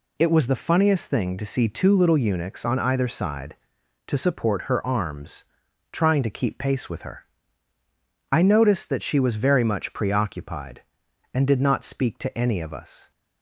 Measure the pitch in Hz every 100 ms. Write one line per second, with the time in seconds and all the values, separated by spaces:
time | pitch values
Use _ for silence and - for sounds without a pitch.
0 | _ _ 160 160 123 131 - 170 202 190
1 | - 123 90 92 104 - 113 - 190 196
2 | 175 156 113 92 87 - 120 123 113 131
3 | 127 - 87 71 71 - _ _ _ _
4 | - 143 185 - 117 101 - 127 123 123
5 | 85 73 73 - _ _ _ _ _ -
6 | 160 151 113 - 123 - 135 135 - 82
7 | 67 52 _ _ _ _ _ _ _ _
8 | _ _ _ 147 190 214 214 196 - 135
9 | - 143 127 107 131 139 113 101 - -
10 | 101 104 107 - - 80 69 60 _ _
11 | _ _ _ 135 135 131 139 135 - -
12 | 123 - - - 123 98 80 71 - -
13 | - _ _ _